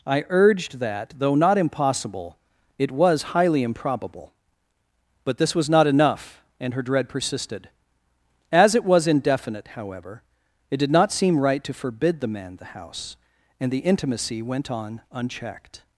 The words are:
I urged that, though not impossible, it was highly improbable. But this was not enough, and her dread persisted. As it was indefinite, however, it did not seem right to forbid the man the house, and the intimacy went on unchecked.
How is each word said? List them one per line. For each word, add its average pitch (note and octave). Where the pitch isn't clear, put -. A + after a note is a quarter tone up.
I C#3
urged F#3
that, A2
though C#3
not F3
impossible, C3
it C3+
was D3+
highly E3+
improbable. A#2
But C3
this D#3+
was D#3
not D#3+
enough, C#3
and B2+
her C3
dread B2+
persisted. A#2
As F#3+
it A#3+
was F3
indefinite, C3+
however, G2
it C#3
did C#3
not F3+
seem F3+
right C#3
to C#3
forbid C#3
the B2+
man F#2+
the G#2
house, -
and C3
the C3
intimacy C3+
went B2+
on A2
unchecked. A#2+